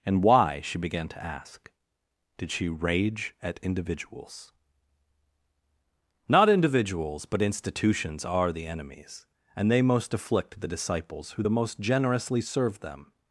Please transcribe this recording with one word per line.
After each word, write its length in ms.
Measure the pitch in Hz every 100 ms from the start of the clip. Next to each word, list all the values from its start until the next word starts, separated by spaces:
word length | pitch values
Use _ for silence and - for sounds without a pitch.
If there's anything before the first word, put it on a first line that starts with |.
And 180 | - 98
why, 380 | 101 127 82 71
she 160 | - 87
began 300 | 85 85 82
to 140 | -
ask, 500 | 82 71 - - - _ _ _ _ _ _ -
did 140 | 85
she 180 | - 87
rage 680 | 80 85 87 107 110 - _
at 180 | 87 -
individuals? 920 | 90 92 87 80 - - - - - _ _ _ _ _ _ _ _ _ _ _ _ _ _ _ _ _ -
Not 200 | 156 214
individuals 800 | 196 160 131 101 87 78 76
but 160 | - 98
institutions 840 | 101 101 - - 107 104 85 76
are 280 | - 90 90
the 140 | 82
enemies, 600 | 82 80 71 71 73 - _ _ _
and 140 | - 104
they 120 | 123
most 320 | 127 123 -
afflict 480 | 107 - 107 - -
the 60 | 87
disciples 640 | 85 - 87 - 76 -
who 120 | -
the 80 | 107
most 300 | 113 113 -
generously 600 | 101 131 131 123 - 123
serve 400 | 110 139 120 107
them. 320 | 80 69 73 _ _